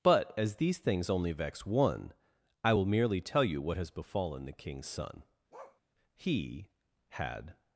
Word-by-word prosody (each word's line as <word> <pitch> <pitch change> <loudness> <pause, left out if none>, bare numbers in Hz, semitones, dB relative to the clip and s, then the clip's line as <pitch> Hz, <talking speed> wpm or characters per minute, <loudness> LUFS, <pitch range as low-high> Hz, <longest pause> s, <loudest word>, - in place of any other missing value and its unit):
But, 180 -1 +7
as 110 -1 0
these 175 +5 +1
things 90 - 0
only 90 -3 +2
vex 80 - -6
one, - - +2 0.5
I 115 - +7
will 100 -3 +5
merely 105 -1 +3
tell - - +3
you 70 - 0
what 85 +5 -3
has 90 -3 -4
befallen 65 0 -5
the 70 - -10
King's 70 -2 -10
son. - - -8 0.9
He - - -3 0.4
had - - -7
95 Hz, 155 wpm, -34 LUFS, 85-110 Hz, 0.9 s, But